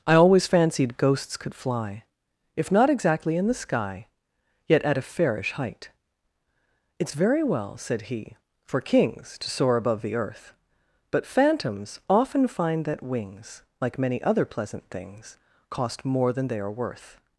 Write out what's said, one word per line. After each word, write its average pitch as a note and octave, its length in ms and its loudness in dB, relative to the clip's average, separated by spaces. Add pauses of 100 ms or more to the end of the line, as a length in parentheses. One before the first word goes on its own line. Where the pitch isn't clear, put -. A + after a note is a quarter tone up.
I D#3 80 6
always F3+ 320 8
fancied D#3+ 500 2
Ghosts C#3 400 0
could - 160 -10
fly A2+ 500 -6 (520)
If D#3+ 160 -2
not A3+ 180 6
exactly E3 460 0
in F#3 120 0
the A#3+ 60 2
sky, G#2 540 -4 (580)
Yet - 160 4
at D3 140 0
a C3 60 -2
fairish B2 500 -2
height." - 380 -8 (1080)
"It's D#3 160 -4
very A3+ 280 2
well," A2+ 340 -2
said A2+ 260 -6
he, - 340 -10 (280)
"for - 160 -2
Kings - 600 0
To - 100 -8
soar B2+ 260 2
above A2 240 0
the G#2+ 140 -4
earth: A#2 400 -6 (560)
But - 160 -2
Phantoms C4+ 840 0
often B3+ 400 2
find D#3+ 380 -2
that D3+ 160 -6
wings A2 600 -10 (200)
Like B2 160 -4
many B2+ 240 -2
other G#3 240 0
pleasant - 440 -8
things F#2+ 460 -14 (320)
Cost - 380 -6
more C3 260 0
than C3 160 -4
they A2+ 120 -4
are G2+ 120 -6
worth. - 480 -10 (200)